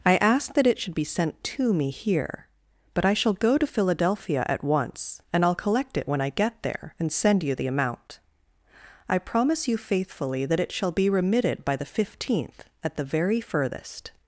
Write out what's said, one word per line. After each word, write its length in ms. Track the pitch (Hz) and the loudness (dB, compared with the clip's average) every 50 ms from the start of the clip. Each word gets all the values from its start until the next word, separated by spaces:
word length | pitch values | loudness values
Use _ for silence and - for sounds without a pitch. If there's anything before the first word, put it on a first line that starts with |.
| _ | _
I 120 | 185 185 | 4 4
asked 380 | - 202 214 240 277 - - - | 6 4 4 4 2 0 0 2
that 120 | 285 262 | 4 4
it 120 | 247 - - | 4 2 2
should 160 | - 196 160 | -4 -6 -4
be 80 | - 208 | -4 -4
sent 380 | - - - 170 - - _ - | -2 0 0 0 0 -2 _ -12
to 300 | - - - 262 240 202 | -10 -4 -2 0 2 2
me 180 | 160 143 139 | 2 0 -2
here, 560 | 139 - - 220 190 156 - - - - - _ _ _ _ _ _ _ _ _ _ | -4 -4 -2 0 0 0 0 -4 -8 -12 -16 _ _ _ _ _ _ _ _ _ _
but 100 | 180 175 | 0 2
I 80 | 190 214 | 2 2
shall 200 | - - 233 196 | 2 0 0 0
go 260 | - - 226 262 302 | 2 2 2 4 2
to 80 | 302 | 0
Philadelphia 760 | - - 233 196 185 170 - 170 180 208 - - - 151 131 - - | 0 0 0 0 0 2 2 2 0 0 -2 -2 -2 -2 -2 0 -2
at 140 | 135 - - | -4 -4 0
once, 580 | 143 151 147 123 - - - - - - - _ _ | 0 0 0 0 -2 -8 -14 -14 -14 -16 -18 _ _
and 140 | - 175 175 | 0 2 2
I'll 100 | 175 180 | 2 0
collect 440 | - - 208 214 269 269 - - | 0 0 0 0 0 0 -2 -6
it 100 | - - | -6 -2
when 140 | - 143 139 | -2 -2 -2
I 80 | 135 139 | -2 -2
get 340 | - - 202 233 - _ - | 0 0 0 0 -2 _ -6
there 320 | 127 - - - 156 _ _ | -6 -6 -6 -12 -14 _ _
and 100 | 170 156 | -4 -4
send 320 | - - - 208 208 190 160 | -2 2 2 4 4 4 2
you 120 | 139 131 | 0 -2
the 120 | - 131 | -2 -2
amount. 540 | 131 131 143 135 123 117 - _ - - - _ _ _ _ _ _ _ _ _ _ _ - - - - - _ - | -2 0 0 -2 -2 -4 -8 _ -20 -20 -20 _ _ _ _ _ _ _ _ _ _ _ -20 -20 -20 -20 -20 _ -2
I 100 | 190 185 | -2 -2
promise 480 | - - - 233 247 285 320 320 - | -2 0 0 2 2 2 0 0 0
you 100 | - 226 | -2 -2
faithfully 680 | 220 - - 202 185 190 - - - 147 131 131 131 135 | -2 0 -2 0 0 0 -4 -6 -6 -4 -4 -2 -2 0
that 160 | 139 160 165 | 0 0 0
it 100 | - - | 0 -4
shall 220 | - - 202 180 160 | -4 -4 -4 -2 0
be 160 | - 190 196 | 2 2 2
remitted 560 | 196 190 180 185 214 247 233 160 117 - - | 2 2 2 2 2 2 2 0 -2 -2 -2
by 100 | - 139 | -4 -2
the 100 | 135 143 | -2 -4
fifteenth 800 | - - - 208 - - _ - - 247 170 110 - _ - - _ _ _ | -4 -2 -2 -2 -2 -4 _ -2 -2 0 0 -2 -4 _ -20 -20 _ _ _
at 140 | - 160 _ | -8 -6 _
the 100 | - 139 | -4 -4
very 360 | 135 - 156 170 190 220 233 | -2 0 0 0 0 0 -2
furthest." 720 | 220 - - 151 139 127 - - - - - - - - _ _ _ | -2 -2 -2 -2 -2 -2 -4 -8 -12 -14 -18 -16 -18 -18 _ _ _